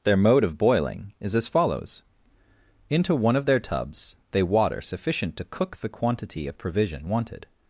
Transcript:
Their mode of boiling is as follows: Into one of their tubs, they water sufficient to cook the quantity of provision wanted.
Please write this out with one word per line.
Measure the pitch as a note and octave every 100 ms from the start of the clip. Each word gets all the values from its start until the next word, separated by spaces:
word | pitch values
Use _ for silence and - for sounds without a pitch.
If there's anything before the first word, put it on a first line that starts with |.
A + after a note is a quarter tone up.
Their | - G2
mode | G#2 C3+
of | G2+ D2+
boiling | A2 A2 C2+ - G2 _
is | G2+ A2+
as | A2+
follows: | E3 D#3 C#2+ - - _ _ _ _ _ _ _ _ _
Into | D#3 F3+
one | D3+ A2 C3
of |
their | C#3 C3
tubs, | - C#2 B1+ - - - _
they | G2
water | F2+ G#2+ G2+ -
sufficient | - F2+ - E3 E2+ -
to |
cook | F2+ - F#3 -
the | A2
quantity | - A#2 A#2+ A2 - C#2+
of | -
provision | F#2+ F2+ G#2 C#2+ D#2+
wanted. | A2+ A#2 - - _